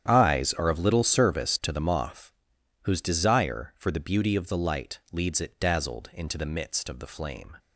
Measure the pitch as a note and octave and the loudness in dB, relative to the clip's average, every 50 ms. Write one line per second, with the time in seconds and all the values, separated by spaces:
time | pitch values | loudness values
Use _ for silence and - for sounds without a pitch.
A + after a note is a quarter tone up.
0 | _ - A#2 B2+ A#2 E2 D2 C2 C2+ - - - E2 E2 D#2+ D#2+ F2 G#2 A2 A#2 | _ 6 6 6 6 6 4 2 0 -2 -2 0 0 0 2 2 2 4 4 4
1 | A#2 - - - B2+ G2 D2+ D2 A#1+ - - - - - D2+ D2+ D#2 E2+ F2 D2 | 2 2 4 4 4 4 2 0 -2 -2 -4 -4 -4 -4 -4 -2 0 0 0 0
2 | A#1 - - - - - _ _ _ _ _ _ _ _ _ _ _ G2+ F#2+ E2+ | -2 -4 -8 -18 -20 -20 _ _ _ _ _ _ _ _ _ _ _ -2 -2 0
3 | - F2+ E2+ D#2+ E2+ G#2+ A#2 C3 G2+ C2+ A1 A1 A#1+ - _ _ - G2 D#2 D#2 | 0 -2 -2 2 2 4 4 4 2 0 -4 -8 -10 -14 _ _ -4 -4 -2 -2
4 | D2 - F#2+ G#2 G2+ G#2+ G2+ G2 E2+ - F#2+ F2 E2+ E2+ D2+ C#2 B1 - - - | -4 0 0 0 2 2 0 0 0 -2 -2 0 0 0 -2 -2 -6 -10 -16 -16
5 | _ _ - E2+ F2+ F2+ E2 - E2+ - _ _ - F2+ E2+ E2 D2+ C2 A#1 A#1 | _ _ -4 -2 -2 -2 -2 -4 -6 -6 _ _ 0 2 2 2 0 -4 -8 -10
6 | - - - F2+ E2 D2+ - D2+ D#2 D2+ D#2 E2 D#2 - - - - - C#2 B1+ | -12 -14 -10 -10 -8 -6 -4 -4 -4 -4 -4 -4 -6 -4 -6 -8 -6 -8 -10 -10
7 | - - - - D#2+ D2 B1+ - - - - - _ _ _ | -12 -14 -10 -8 -8 -8 -8 -10 -14 -18 -20 -20 _ _ _